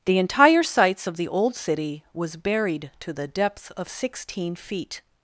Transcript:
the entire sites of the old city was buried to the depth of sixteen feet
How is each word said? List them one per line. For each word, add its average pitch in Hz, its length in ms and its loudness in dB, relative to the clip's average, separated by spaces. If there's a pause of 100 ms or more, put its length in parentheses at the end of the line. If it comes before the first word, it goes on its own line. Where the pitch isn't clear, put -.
the 185 120 4
entire 285 460 6
sites 196 440 2
of 165 120 -4
the 175 100 -2
old 226 280 0
city 151 480 -4 (100)
was 165 240 -6
buried 180 600 -2
to 170 120 -8
the 143 160 -6
depth 202 480 -4
of 180 140 -8
sixteen 175 680 -6
feet - 460 -8 (220)